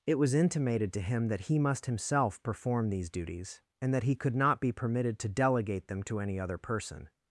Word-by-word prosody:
It 155 0 +4
was 140 -2 +4
intimated 140 - +3
to 105 - -3
him 115 +4 0
that 105 -3 -2
he 155 +9 +2
must 140 -3 +1
himself 125 0 +1
perform 115 0 -1
these 95 -4 -4
duties, 85 +1 -8 0.2
and 130 0 0
that 130 -2 +1
he 135 +2 +3
could 135 -1 -1
not 140 +2 +4
be 130 -2 +1
permitted 120 0 -1
to 110 - -3
delegate 110 -4 +1
them 95 -1 -5
to 110 0 -4
any 100 -1 -3
other 95 -1 -4
person. - - -6
115 Hz, 215 wpm, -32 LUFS, 100-130 Hz, 0.2 s, It